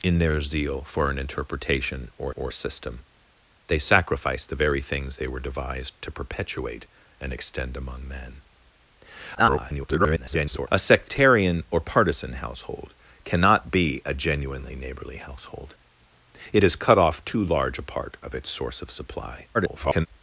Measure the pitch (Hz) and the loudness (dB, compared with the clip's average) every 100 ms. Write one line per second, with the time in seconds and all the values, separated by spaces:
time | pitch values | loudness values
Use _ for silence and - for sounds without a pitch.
0 | 92 85 82 76 73 78 71 67 69 - | 2 2 2 2 0 -2 -2 -6 -4 0
1 | 71 69 67 - 69 67 - 69 - 67 | 0 0 -6 -8 -8 -8 -2 -2 -2 -8
2 | 60 - 69 67 65 - 60 - 64 60 | -12 -10 -10 -6 -4 -4 -2 -4 -6 -12
3 | - _ _ _ _ _ - 78 - 101 | -18 _ _ _ _ _ -2 0 6 4
4 | 87 - 67 65 - 69 76 69 - 69 | 4 -2 -2 -4 -4 0 2 2 -2 -6
5 | 67 - 64 65 69 65 64 65 64 _ | -4 -6 -6 -6 -6 -6 -6 -6 -8 _
6 | - - 60 - 101 - 62 57 - _ | -12 -10 -8 -6 -6 -6 -6 -8 -16 _
7 | _ _ 67 62 - - 64 64 64 62 | _ _ -8 -4 -4 -4 -6 -6 -8 -10
8 | 65 67 62 65 _ _ _ _ _ _ | -10 -12 -14 -18 _ _ _ _ _ _
9 | - - - - 113 - - 71 69 - | -20 -18 -14 2 4 4 -2 -6 -2 2
10 | 78 80 - 80 73 - - 113 - 110 | 4 2 0 -2 0 -4 2 4 6 6
11 | - - 135 117 92 85 - 85 - - | 4 4 6 8 4 2 0 -2 2 4
12 | 92 - 64 64 57 - - - - _ | 4 2 -4 -8 -8 -8 -10 -10 -12 _
13 | - _ - 87 95 107 - 92 80 65 | -20 _ 0 4 6 6 4 2 2 0
14 | - 71 78 73 67 67 62 65 65 64 | -4 -2 0 0 -2 -6 -8 -10 -10 -10
15 | 62 62 - 62 - - - - _ _ | -12 -14 -14 -14 -14 -14 -14 -20 _ _
16 | _ _ _ - - 107 95 - - 104 | _ _ _ -20 0 4 6 4 6 6
17 | 82 - - 117 92 78 65 - - 64 | 6 2 -4 -2 2 2 0 -4 -8 -8
18 | - - - 65 - - 62 - - - | -8 -14 -10 -6 -4 -2 -4 -6 -6 -6
19 | - - - - - - 92 - 71 82 | -6 -10 -10 -14 -4 -2 -2 -2 0 0
20 | 80 - | -2 -6